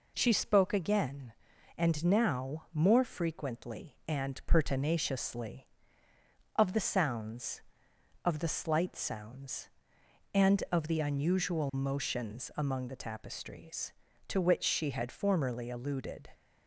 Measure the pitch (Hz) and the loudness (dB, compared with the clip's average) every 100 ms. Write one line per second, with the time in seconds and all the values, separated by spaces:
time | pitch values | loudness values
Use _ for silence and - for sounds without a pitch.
0 | _ - 247 220 - 202 185 202 160 208 | _ -2 0 0 4 4 4 0 0 0
1 | 135 139 123 - _ _ - - 127 151 | 0 -6 -12 -16 _ _ -20 0 0 2
2 | 175 208 226 127 131 156 - 151 175 233 | 2 4 2 0 -4 -8 -6 2 6 6
3 | 254 - 170 - 135 120 123 113 160 _ | 2 -2 -4 -2 -6 -6 -8 -8 -10 _
4 | - 147 135 135 - 165 - 135 147 170 | -4 -2 -2 -6 6 6 6 0 2 0
5 | - 135 - 120 110 131 - _ _ _ | -2 -4 -6 -6 -8 -10 -18 _ _ _
6 | _ _ _ _ _ - 190 196 - 196 | _ _ _ _ _ 2 2 2 0 2
7 | 147 117 110 117 - - - _ _ _ | 2 0 -6 -8 -10 -12 -18 _ _ _
8 | _ - 175 151 165 - - 156 180 - | _ -4 -2 0 -2 -4 0 0 0 -6
9 | - 110 107 131 135 - - _ _ _ | -8 -8 -10 -14 -12 -12 -14 _ _ _
10 | _ _ _ 196 190 196 - 170 151 165 | _ _ _ 4 6 4 2 0 0 0
11 | 147 143 151 185 - 165 143 135 135 139 | 0 2 2 2 0 0 0 0 0 -2
12 | - 123 110 117 - - 143 131 127 127 | -2 -4 -6 -8 -8 -4 -2 -2 -4 -8
13 | 117 110 - - - 98 82 - - _ | -8 -8 -10 -12 -12 -14 -12 -10 -10 _
14 | _ _ - 196 175 170 - - 147 127 | _ _ -4 0 2 2 0 -2 -2 -2
15 | 120 - 202 185 131 120 120 123 131 139 | -6 -2 0 2 2 -2 -6 -6 -4 -4
16 | - 73 - - _ _ | -6 -10 -14 -20 _ _